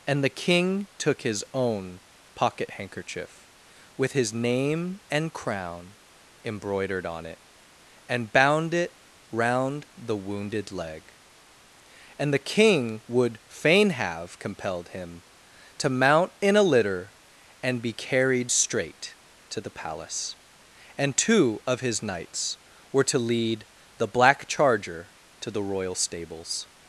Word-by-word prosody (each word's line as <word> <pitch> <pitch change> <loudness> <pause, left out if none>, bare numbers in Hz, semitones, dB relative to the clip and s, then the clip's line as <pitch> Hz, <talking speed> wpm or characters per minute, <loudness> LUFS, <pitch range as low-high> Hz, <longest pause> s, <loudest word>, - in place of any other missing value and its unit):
And 140 0 +1
the 135 - +4
king 185 +4 +1
took 145 -3 0
his 110 -7 -2
own 100 -8 -3 0.3
pocket - - -1
handkerchief, - - -11 0.5
with 130 -1 0
his 125 -6 +1
name 145 - -1
and 155 +3 -1
crown 90 -1 -7 0.5
embroidered 100 -4 -4
on 85 -1 -8
it, 80 0 -13 0.7
and 120 -4 -3
bound 150 +5 +5
it 175 0 -1 0.3
round 130 +5 0
the 115 -2 -5
wounded 100 +1 -7
leg. 80 -4 -11 1.0
And 140 0 -1
the 140 - +4
king 135 - +4
would 120 -2 +1
fain 195 +7 +5
have 90 - -5
compelled 90 -4 -7
him 85 -2 -13 0.5
to 145 - +1
mount 140 +7 +5
in 200 0 +5
a 210 - +8
litter 95 - +2 0.5
and 125 -2 -1
be 120 -2 -4
carried 130 +1 +1
straight - - +1 0.3
to - - -6
the - - -11
palace, - - -7 0.6
and 140 -3 -1
two 165 - +4
of 125 -1 -1
his 115 -5 -1
knights 95 -6 -4 0.3
were 135 0 +4
to 140 +2 +3
lead 115 -3 -1 0.3
the - - -1
black - - +6
charger - - +1 0.3
to - - -6
the 100 - -4
royal 95 -2 -4
stables. 85 -1 -4
120 Hz, 130 wpm, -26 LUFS, 100-140 Hz, 1.0 s, a